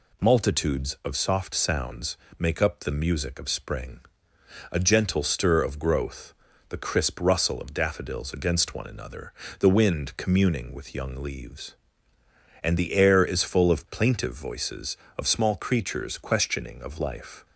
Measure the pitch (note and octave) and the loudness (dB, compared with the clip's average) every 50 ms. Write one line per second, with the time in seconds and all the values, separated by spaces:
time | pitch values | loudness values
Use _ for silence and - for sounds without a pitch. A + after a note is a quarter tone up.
0 | _ _ _ _ - A2 B2+ A#2 - G#2 E2 - - D#2 C2+ C#2 C2+ C#2+ - _ | _ _ _ _ 6 6 6 6 4 2 0 2 0 0 0 0 -4 -6 -8 _
1 | - - - - - - F#2+ F#2+ F#2 - - - - - D#2+ C#2 B1+ A#1+ B1 A1+ | -8 -6 -4 -2 0 0 0 0 -2 -4 -4 -2 0 0 0 -2 -2 -6 -8 -8
2 | A1+ - - _ _ - - _ E2 E2+ D#2+ - G#2 G2+ - _ - - C#2+ D2 | -10 -10 -10 _ _ -20 -8 _ -2 -2 2 2 2 2 2 _ -6 -4 -2 0
3 | D#2+ F2 E2+ D2+ - - - - C#2 - - - _ - C#2+ C2 B1+ A#1+ A#1+ A#1+ | 2 2 0 0 -2 -6 -8 -8 -6 -6 -6 -6 _ -6 -6 -6 -6 -10 -14 -16
4 | - _ _ _ _ _ _ _ _ _ - - - - - F2+ F#2 F#2 G#2 A2 | -20 _ _ _ _ _ _ _ _ _ -20 -18 -14 -4 -2 0 2 4 4 4
5 | A2 F#2+ - D2+ C#2+ - - - - F2+ E2 D#2 C2 C2+ C#2+ D2 D2+ E2 D#2+ C2+ | 4 2 -2 -2 -2 -2 -2 0 2 4 4 4 2 0 -4 -2 0 2 2 2
6 | B1 - - - - - _ _ _ _ _ _ _ _ - - - - - F2 | 0 -4 -8 -14 -18 -20 _ _ _ _ _ _ _ _ -12 -8 -8 0 0 0
7 | - - - - F2+ F2+ F#2 F2 - - C#2+ B1 - - D2 E2+ D#2+ D#2+ - - | 0 0 -4 0 2 2 4 4 2 -2 -2 -4 -8 -6 -4 -4 -4 -2 -4 -8
8 | C2+ C2+ C2 A#1 A#1+ - - - E2+ F2 E2+ E2+ - - - A#1 G#1 G#1 G#1+ G#1+ | -8 -8 -8 -8 -8 -8 -8 -2 0 0 2 2 0 -2 -4 -10 -10 -10 -12 -12
9 | A1 A#1 - - - - _ - - - - - - F#2+ F#2+ A2 A2 G2+ E2+ D2+ | -12 -12 -12 -12 -14 -14 _ -16 -16 -16 -2 4 6 6 8 8 6 4 2 0
10 | C#2 C#2 - - - F#2 F#2 F#2+ G2 F#2 E2 C2 A#1 A#1+ B1+ C2+ C2+ - - C2 | -4 -6 -8 -6 0 2 4 4 4 4 2 0 -6 -8 -10 -12 -12 -8 -8 -8
11 | C2 C2 C2 C2 C#2 C#2+ C#2 C2 A#1+ A1+ B1+ B1+ - - - _ _ _ _ _ | -6 -6 -8 -6 -8 -8 -8 -8 -12 -14 -14 -14 -14 -16 -16 _ _ _ _ _
12 | _ _ _ _ _ _ _ _ _ _ _ - - E2 F2 F2+ F2 - - G2 | _ _ _ _ _ _ _ _ _ _ _ -4 0 0 2 2 0 2 4 6
13 | G2 G2 G2 F#2 F2+ - F2+ F2+ - - - F#2 F2 F2 E2+ D#2 - _ - - | 8 8 8 6 6 4 2 -2 -2 2 2 4 6 6 4 2 0 _ -2 0
14 | G#2 B2+ B2+ - - B1 A#1+ B1+ C2+ B1 A#1+ B1+ - - G#1+ G#1 G#1+ - - _ | 2 2 2 0 -2 -6 -6 -8 -8 -8 -6 -6 -6 -8 -8 -8 -10 -10 -10 _
15 | - - _ - - - - - A2 G#2+ G#2 - - - C3 A#2 F#2+ - - B1+ | -16 -12 _ -4 -2 -2 0 2 2 0 0 -2 -2 0 0 0 0 -2 -6 -6
16 | A1 G#1+ - - - - A#2 G#2 - - - - A#1+ A1 A1 B1 A#1+ C2+ D2+ D#2+ | -6 -6 -10 -10 -2 -2 0 0 0 -2 -2 -6 -6 -10 -12 -10 -10 -10 -6 -4
17 | D#2 C#2 A#1 A1 - - - - _ _ _ | -4 -4 -4 -8 -12 -16 -18 -20 _ _ _